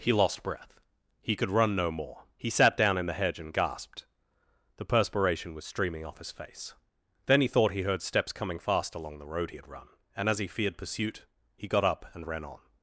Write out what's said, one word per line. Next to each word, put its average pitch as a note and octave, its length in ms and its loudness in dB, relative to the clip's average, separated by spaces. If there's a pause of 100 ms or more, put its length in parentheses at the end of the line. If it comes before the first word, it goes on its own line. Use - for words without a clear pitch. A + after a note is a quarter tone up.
He A#2 100 0
lost G#2 300 4
breath. - 400 -10 (400)
He G#2+ 140 -2
could G2 160 -2
run G#2+ 240 4
no F2 160 0
more. D#2 320 -8 (120)
He - 140 -6
sat B2 260 6
down G2+ 220 4
in F2+ 80 0
the F2 160 -4
hedge F2+ 160 0
and D#2+ 160 -10
gasped. - 540 -4 (680)
The G2+ 80 -8
perspiration F#2+ 680 0
was D#2 100 -10
streaming E2 440 -4
off D2+ 100 -12
his - 140 -12
face. - 420 -14 (540)
Then C3+ 120 6
he C#3 80 4
thought A2 240 4
he F#2+ 120 -4
heard F#2+ 180 0
steps - 320 -2
coming F#2 240 -4
fast F#2 380 0
along D2+ 240 -10
the D2 80 -14
road D#2+ 240 -2
he D2+ 80 -12
had C#2 100 -16
run, C#2 220 -16 (260)
and G2+ 140 0
as G#2 100 0
he G2+ 80 -4
feared G2+ 300 -2
pursuit, - 480 -6 (320)
he G#2+ 100 -10
got G2+ 160 2
up F2+ 220 0 (100)
and D#2+ 140 -10
ran D#2+ 160 -6
on. - 160 -14 (220)